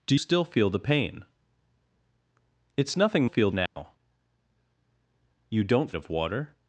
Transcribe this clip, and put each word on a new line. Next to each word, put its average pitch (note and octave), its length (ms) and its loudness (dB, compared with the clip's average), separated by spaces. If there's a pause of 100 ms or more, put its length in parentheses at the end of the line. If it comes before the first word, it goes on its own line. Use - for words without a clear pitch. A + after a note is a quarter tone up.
Do C3+ 100 2
still E3+ 300 0
feel A2 260 0
the F#2+ 120 -2
pain?" C3+ 420 -2 (1500)
"It's C#3 220 -2
nothing F3+ 320 2
feel A2 280 2
now." - 380 -6 (1600)
"You A2 160 0
don't B2 300 0
of D#2+ 140 -10
water?" E2 460 -4 (120)